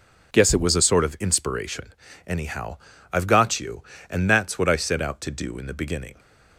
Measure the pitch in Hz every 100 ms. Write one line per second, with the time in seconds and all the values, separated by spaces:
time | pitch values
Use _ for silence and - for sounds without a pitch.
0 | _ _ _ - 101 95 87 85 - 90
1 | 78 73 92 - - 62 50 - - _
2 | - - - 87 78 67 57 - - -
3 | - 92 92 107 113 - 55 58 - -
4 | - 90 95 110 107 - 87 80 - 80
5 | 73 69 - 69 62 62 67 67 78 78
6 | 58 - _ _ _